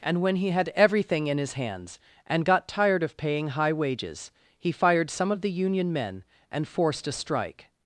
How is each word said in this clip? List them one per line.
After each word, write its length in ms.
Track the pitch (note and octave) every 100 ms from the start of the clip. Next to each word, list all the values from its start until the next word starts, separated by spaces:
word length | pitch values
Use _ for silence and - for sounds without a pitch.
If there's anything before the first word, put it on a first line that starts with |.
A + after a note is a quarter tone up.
And 200 | D#3+ F3
when 160 | F#3 F#3+
he 140 | F#3+
had 180 | F3+ F3
everything 580 | - G3+ G#3 G3 D#3+ D3+
in 100 | C#3+
his 160 | C#3
hands, 460 | C3+ A#2+ F#2 F2+ - _ _
and 200 | - E3
got 220 | D#3+ F#3 -
tired 360 | - G#3 F#3
of 140 | E3 -
paying 320 | D#3 D3 D3+
high 240 | C3+ D#3
wages, 580 | D#3 C#3+ B2+ E2+ D2 - _ _ _
he 140 | F3
fired 380 | - F3+ E3+ D#3+
some 220 | - F#3
of 100 | G#3
the 100 | G3+
union 400 | F3+ F#3+ F#3+ F3+
men 320 | D#3 G#2+ F#2+ - _ _
and 160 | D3 D3+
forced 400 | - D#3+ C#3+ D3
a 40 |
strike. 560 | - - C#3 F2+ - - _